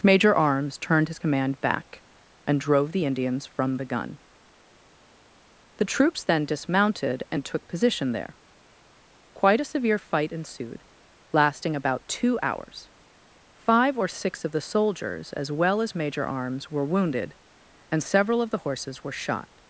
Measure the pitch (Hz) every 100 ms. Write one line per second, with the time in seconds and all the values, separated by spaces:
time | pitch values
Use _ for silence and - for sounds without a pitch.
0 | 196 190 208 - 151 139 143 - - 160
1 | 156 165 160 139 135 135 131 - - -
2 | - - _ _ - 143 147 143 147 190
3 | 147 131 127 131 - - 131 131 131 120
4 | 65 - _ _ _ _ _ _ _ _
5 | _ - _ _ _ _ _ - 196 -
6 | 294 - - 160 147 151 - 185 208 202
7 | 131 127 - 156 - - - 170 233 -
8 | 135 110 65 - _ _ _ _ _ _
9 | _ - _ - 196 226 294 294 233 214
10 | - 156 156 165 156 - 117 - - -
11 | - _ _ 151 147 - 170 147 135 131
12 | - - 240 247 139 - - - - -
13 | - _ _ _ _ - - 226 262 262
14 | 185 - - - 156 151 - 214 214 185
15 | 104 82 - - 143 147 175 208 226 175
16 | 151 147 135 135 127 131 - 147 143 185
17 | 180 123 95 - _ _ - - - 160
18 | - 196 202 233 226 214 147 131 - 127
19 | 135 - - 113 - -